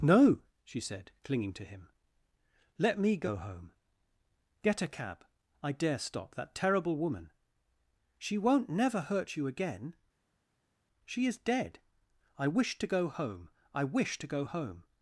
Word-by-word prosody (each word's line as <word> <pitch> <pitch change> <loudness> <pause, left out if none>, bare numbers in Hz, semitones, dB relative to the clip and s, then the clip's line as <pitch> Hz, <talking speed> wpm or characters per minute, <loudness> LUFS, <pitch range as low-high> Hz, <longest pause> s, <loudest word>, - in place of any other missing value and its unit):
no," 200 - +10 0.2
she - - -6
said, - - -7
clinging 115 -9 -1
to 100 - -11
him, 95 -3 -17 0.9
"let 215 -1 +4
me 210 +2 +4
go 105 - -2
home. 90 -3 -11 0.9
Get 210 -2 +3
a 180 - 0
cab. - - -9 0.4
I 145 -1 -1
dare 150 -1 +1
stop. - - -6
That - - -8
terrible 190 -3 +3
woman" 125 - -3 0.9
"She 210 - -2
won't 250 +4 +4
never 220 +2 +2
hurt 195 -4 -2
you 150 -3 -1
again. 155 +2 -4 1.1
She 250 +1 -1
is 240 -4 0
dead." 245 +2 -1 0.6
"I 140 0 +1
wish 250 - +2
to 210 - -1
go 185 -3 +2
home 95 - -6 0.2
I 140 0 +1
wish 135 - +1
to - - -8
go 145 -2 -2
home." 130 - -6
160 Hz, 150 wpm, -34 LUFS, 130-205 Hz, 1.1 s, no